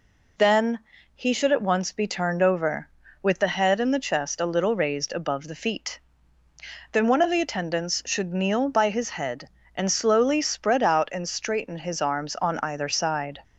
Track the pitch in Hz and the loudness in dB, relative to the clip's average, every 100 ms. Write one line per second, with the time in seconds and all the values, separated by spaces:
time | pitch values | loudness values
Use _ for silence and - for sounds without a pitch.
0 | _ _ _ - 208 214 233 233 _ - | _ _ _ 2 4 6 2 -4 _ -20
1 | _ _ 254 240 277 285 190 185 190 - | _ _ -2 0 2 2 2 0 -2 -4
2 | 208 - 175 175 185 180 160 147 156 _ | -4 -2 -2 2 2 2 -2 -4 -12 _
3 | - - 196 185 185 190 190 196 247 277 | -20 -2 0 2 0 2 2 2 2 0
4 | - 156 143 - 170 170 190 214 151 143 | 0 -2 -2 -4 0 2 2 0 0 -2
5 | 143 - 156 139 156 160 226 202 - - | -4 -4 -2 -4 -6 -6 -6 -6 -10 -14
6 | _ _ _ _ _ - - - - 220 | _ _ _ _ _ -20 -18 -18 -2 2
7 | 226 269 339 339 330 196 170 165 175 - | 4 4 4 2 0 -4 -2 -2 -2 -6
8 | - - 185 185 190 214 277 247 214 208 | -4 -4 -2 0 0 2 2 2 2 0
9 | 233 - 139 123 - _ _ - 190 - | -6 -6 -6 -6 -12 _ _ -4 -2 0
10 | 226 220 254 302 285 - 208 254 202 160 | 2 4 4 2 -2 -2 0 2 4 2
11 | - 180 175 - - 220 - 165 160 165 | 2 -4 -6 -6 -4 -4 -4 -8 -6 -2
12 | 143 143 151 - 175 165 156 147 143 - | -2 -2 -4 -4 -2 -2 -6 -4 -4 -2
13 | 160 151 143 143 _ | 0 -2 -6 -12 _